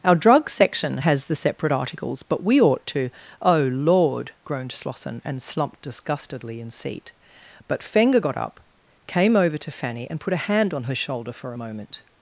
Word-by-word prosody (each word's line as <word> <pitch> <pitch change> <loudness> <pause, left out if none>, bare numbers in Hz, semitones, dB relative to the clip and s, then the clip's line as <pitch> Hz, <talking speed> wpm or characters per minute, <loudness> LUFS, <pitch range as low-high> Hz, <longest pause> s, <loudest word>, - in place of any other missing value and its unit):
Our 180 -1 +7
drug 240 - +7
section - - +2
has 145 -4 +2
the 160 - -1
separate 150 +1 -1
articles, 130 0 -4
but - - -3
we 245 +8 +5
ought - - +5
to" 130 -3 -2 0.3
"Oh, 170 -5 +5
lord!" 145 +4 +2
groaned 130 -4 -6
Slosson, 115 - -8
and 135 -3 -6
slumped 145 +3 -5
disgustedly 130 -4 -7
in 115 0 -12
seat. - - -9 0.5
But - - -3
Fenger 240 +3 +4
got - - -1
up, - - -7 0.5
came 195 +5 +4
over 170 -6 +3
to 150 +1 -9
Fanny, 120 -1 -7
and 160 - -6
put 190 - -2
a 185 - -3
hand 205 -4 +2
on 140 -4 -5
her 135 +1 -4
shoulder 120 -2 -4
for 120 +1 -11
a - - -11
moment. 110 -3 -10
145 Hz, 185 wpm, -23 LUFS, 125-180 Hz, 0.5 s, Our